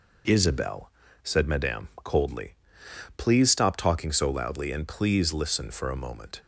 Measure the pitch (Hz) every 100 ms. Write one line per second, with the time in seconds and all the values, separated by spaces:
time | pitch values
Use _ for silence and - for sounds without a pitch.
0 | _ _ - 107 90 64 50 50 - _
1 | _ _ - 80 76 73 67 55 50 -
2 | - 76 69 58 50 _ _ - - -
3 | - - - 120 131 - 101 - 90 82
4 | 80 73 71 65 60 69 71 69 78 -
5 | 104 98 82 78 73 - 58 - 65 67
6 | 62 57 52 -